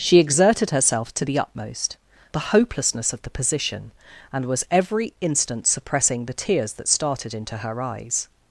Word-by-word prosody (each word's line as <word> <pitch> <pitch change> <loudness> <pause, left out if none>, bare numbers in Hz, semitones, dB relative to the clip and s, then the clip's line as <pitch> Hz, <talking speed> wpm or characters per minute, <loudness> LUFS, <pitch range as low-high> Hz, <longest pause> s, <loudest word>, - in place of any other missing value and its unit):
She 180 - +8
exerted 185 +7 +5
herself 125 -5 +3
to - - -2
the 140 0 -2
utmost, - - -4 0.3
the 155 +6 -4
hopelessness 140 - +2
of 120 - -12
the - - -12
position, 135 +2 -2 0.4
and 135 -1 -4
was 130 0 -1
every 205 +5 +1
instant 145 -9 0
suppressing 130 -3 +2
the 130 - -8
tears 110 -3 -2
that - - -14
started 135 -7 +1
into 110 +1 -9
her 115 +2 -7
eyes. 120 -1 -4
135 Hz, 160 wpm, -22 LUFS, 120-155 Hz, 0.4 s, She